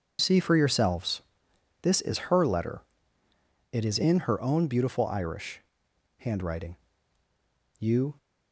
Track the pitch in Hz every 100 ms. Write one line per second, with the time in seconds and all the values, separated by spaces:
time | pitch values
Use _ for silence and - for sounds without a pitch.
0 | _ - - 185 - 165 143 - 104 87
1 | - - _ _ _ _ _ _ 175 185
2 | - 113 - 180 151 87 - - _ _
3 | _ _ _ _ _ _ _ 117 110 98
4 | 156 180 - 107 127 156 165 123 127 -
5 | 110 101 85 85 - - _ _ _ _
6 | _ _ 117 101 87 82 85 87 _ _
7 | _ _ _ _ _ _ _ _ 110 120
8 | 139 - _ _ _